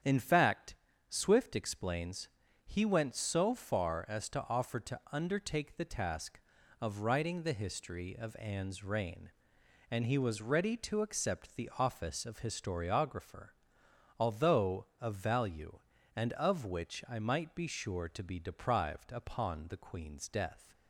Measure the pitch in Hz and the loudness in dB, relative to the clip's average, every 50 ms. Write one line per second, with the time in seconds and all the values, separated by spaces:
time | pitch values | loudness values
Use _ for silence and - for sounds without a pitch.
0 | _ 139 135 127 - - 175 175 151 110 101 - - - - _ _ _ _ _ | _ 4 4 4 6 6 8 8 8 8 4 0 -8 -18 -18 _ _ _ _ _
1 | _ _ - - - - 202 247 - - - 104 - - - - - 92 87 87 | _ _ -4 -2 6 6 6 6 6 2 -4 -4 -4 -4 -6 -4 -2 -2 0 0
2 | 87 87 90 - - - _ _ _ _ _ _ _ - - 202 214 214 196 160 | -2 -4 -6 -8 -12 -14 _ _ _ _ _ _ _ -4 0 2 2 6 6 4
3 | 151 131 - - - - - 165 185 220 254 - - - - 98 90 82 82 82 | 4 2 -2 -4 -4 0 4 4 4 4 2 -2 -2 0 0 2 2 2 0 -2
4 | - - 107 110 - - - 143 - - 120 123 123 - - 120 - - 127 - | -2 -4 -6 -4 -4 -4 -4 -6 -2 0 0 0 0 0 -4 -6 -6 -6 -10 -10
5 | _ - - 147 165 175 196 202 - - - 151 143 - - - 170 - - - | _ -6 -4 -2 -2 0 -2 -2 -2 -2 -2 -2 -4 -4 -6 -8 -6 -4 -2 -2
6 | 98 85 80 80 - - - - _ _ _ _ - - - _ 120 110 101 104 | 0 -2 -2 -4 -6 -10 -14 -18 _ _ _ _ -20 -20 -8 _ -4 -2 -2 0
7 | 104 113 127 143 156 170 175 175 160 160 135 98 104 90 - - - - 87 87 | 2 2 2 2 2 0 -4 -2 -2 -2 -2 -2 -4 -4 -4 -8 -8 -8 -6 -6
8 | 90 92 - 113 117 110 - - 110 107 101 98 95 95 92 - 104 98 104 107 | -6 -6 -6 -8 -10 -10 -10 -8 -6 -4 -2 -2 -2 -4 -6 -6 -4 -2 0 0
9 | 98 85 87 87 87 90 _ _ _ _ _ _ _ _ _ _ - - 120 117 | 0 -2 -6 -10 -14 -18 _ _ _ _ _ _ _ _ _ _ -8 -4 -2 0
10 | 120 117 139 139 131 120 110 101 107 117 143 165 185 220 233 233 - - 208 214 | 2 2 4 4 4 2 0 0 0 2 2 4 4 2 -2 -4 -4 -2 0 0
11 | 214 214 - - - 113 92 - - - - - 113 - - - 131 123 - - | 0 0 -2 -2 0 0 0 -2 -6 -12 -8 -8 -8 -8 0 0 0 0 0 -2
12 | - 78 - - - 117 107 - - 113 - - - 101 90 87 85 87 101 131 | -6 -6 -4 -6 -8 -8 -8 -6 -6 -6 -6 -4 -4 -2 -2 -2 0 2 2 2
13 | 156 131 - - - - - - - - _ _ _ _ _ _ _ _ - _ | 2 0 -4 -10 -12 -12 -18 -18 -18 -20 _ _ _ _ _ _ _ _ -20 _
14 | _ - - - 113 117 110 110 147 170 165 117 101 92 92 98 - _ _ _ | _ -20 -2 0 2 2 2 4 6 6 6 6 6 4 0 -2 -6 _ _ _
15 | 123 117 101 95 92 110 117 123 117 98 82 78 76 - - - _ _ _ _ | -4 -4 -4 -2 0 2 2 2 2 0 -4 -6 -10 -12 -14 -20 _ _ _ _
16 | _ _ _ 110 113 120 - - 147 185 202 165 117 98 90 85 85 - - - | _ _ _ -2 -2 -2 0 2 2 2 2 2 -2 -2 -2 -2 -2 -4 -8 -12
17 | - - 120 110 107 113 131 165 165 151 - - 175 156 - - - 113 92 90 | -10 -8 -6 -4 0 0 0 0 -2 -4 -6 -6 -6 -4 -6 -6 -4 -4 -2 -2
18 | 85 82 - - 95 87 92 87 82 - 87 - - - 120 104 82 76 - - | -4 -4 -6 -8 -8 -6 -6 -6 -6 -8 -10 -4 0 2 4 4 4 0 -4 -8
19 | - - 120 120 - - - - 113 92 80 78 78 82 98 - - - - 87 | -12 -10 -10 -10 -8 -6 -4 -2 -2 -2 -2 -4 -6 -10 -12 -12 -12 -10 -10 -8
20 | 80 76 76 71 - - - 107 92 78 - - - - - _ _ | -8 -8 -10 -12 -12 -6 -4 -4 -4 -4 -6 -14 -20 -20 -20 _ _